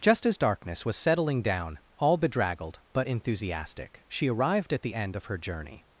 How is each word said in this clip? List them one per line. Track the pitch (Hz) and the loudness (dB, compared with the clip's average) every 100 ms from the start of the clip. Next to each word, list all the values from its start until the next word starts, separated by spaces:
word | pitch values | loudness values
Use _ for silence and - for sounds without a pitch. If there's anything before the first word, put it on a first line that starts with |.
Just | 208 226 | 6 4
as | 233 | 2
darkness | 208 120 101 87 85 113 | 2 2 0 -4 -6 -2
was | - | 0
settling | 165 160 156 135 | 2 2 2 2
down, | 107 92 82 78 _ _ | 0 0 -4 -10 _ _
all | 147 170 | 2 4
bedraggled, | 151 120 92 85 80 - _ | 2 2 0 -2 -8 -12 _
but | 135 | -4
enthusiastic, | 127 120 123 104 101 82 78 - - - _ | -2 -2 -2 -2 -2 -4 -6 -10 -14 -16 _
she | - 143 | -2 0
arrived | 113 139 208 175 | 2 2 0 0
at | 135 | -4
the | 123 | -4
end | 110 101 95 | -4 -4 -6
of | |
her | - 95 | -6 -8
journey. | 104 82 76 - _ _ | -6 -8 -8 -16 _ _